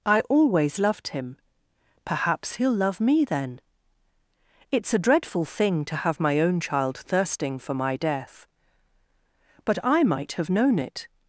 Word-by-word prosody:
I 210 +1 +5
always 205 - +3
loved 205 +1 0
him; 130 -1 -8 0.7
perhaps - - -1
he'll 255 0 +1
love 195 -3 0
me 280 +8 +4
then. 135 - -4 1.1
It's 245 -3 0
a - - +3
dreadful 235 - +2
thing 180 -3 -1
to 155 +1 -6
have 165 -2 -1
my 150 -2 +2
own 175 +2 +2
child 135 -5 -2
thirsting 155 -8 -2
for 140 +2 -6
my 130 0 -2
death. 145 -3 -5 1.2
But 215 - 0
I 295 +7 +4
might 145 - 0
have 170 0 -4
known 235 +8 +3
it. 465 0 -6
175 Hz, 150 wpm, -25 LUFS, 145-225 Hz, 1.2 s, I